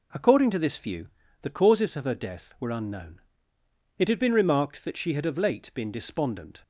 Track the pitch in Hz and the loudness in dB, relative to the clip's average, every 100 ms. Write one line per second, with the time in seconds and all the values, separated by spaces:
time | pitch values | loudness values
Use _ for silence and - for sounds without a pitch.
0 | _ 139 - 277 262 185 156 - - 85 | _ 2 6 6 4 2 -2 -2 -8 -8
1 | - _ _ _ 131 - 196 214 214 151 | -10 _ _ _ -12 2 4 4 0 -4
2 | 131 113 104 90 - _ 120 117 107 101 | -6 -4 -6 -10 -16 _ -6 -4 -6 -8
3 | 82 85 _ _ _ _ _ _ _ _ | -12 -20 _ _ _ _ _ _ _ _
4 | 185 220 247 226 185 143 143 - - - | 0 2 2 4 4 2 0 -6 -10 -6
5 | 170 147 160 143 202 101 - - 107 110 | -4 -2 -4 -2 -2 -2 -8 -8 -6 -8
6 | - - 139 98 80 - | -8 -4 -4 -4 -12 -18